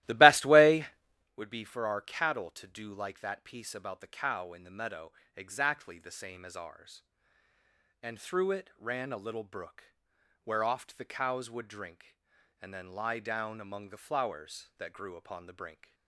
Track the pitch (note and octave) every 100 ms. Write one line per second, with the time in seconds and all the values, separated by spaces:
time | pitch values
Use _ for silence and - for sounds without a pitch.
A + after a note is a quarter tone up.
0 | - A2+ D3 C3+ C3+ D3+ D3+ D#3+ - _
1 | _ _ _ - G#2+ A#2 G#2 B2 A2 G2+
2 | - - D#3+ C3 E2+ - F#2+ G2 G#2+ G2
3 | G2+ F#2 G2+ G2+ - B2 A2 G#2 G2 F#2+
4 | - - C#3+ G#2+ F2+ F2 F2+ G2 A2+ F2
5 | D#2+ - _ - F#2+ - C#3+ D3 - F2
6 | F2+ - G2 F2+ F2+ F2 E2 - - -
7 | _ _ _ _ _ _ _ _ _ _
8 | A#2 A2+ - F3+ F#3+ F#3+ - _ A2 B2
9 | C3 A2+ G#2+ A2+ G2+ G2 E2+ - - _
10 | _ _ _ _ - A2 A2 B2+ - -
11 | B2 - C3 B2+ A#2 A#2 G#2+ G#2 F2+ E2
12 | - _ _ _ _ _ F#2+ F#2+ F#2 F#2+
13 | A2+ A#2 G#2+ A2 A2 A2 G2 G2+ G2+ G#2
14 | - C#3+ A#2+ D#2 D#2 - - _ F2 -
15 | G2 E2+ - F#2 F2 F2 F2 D#2 - _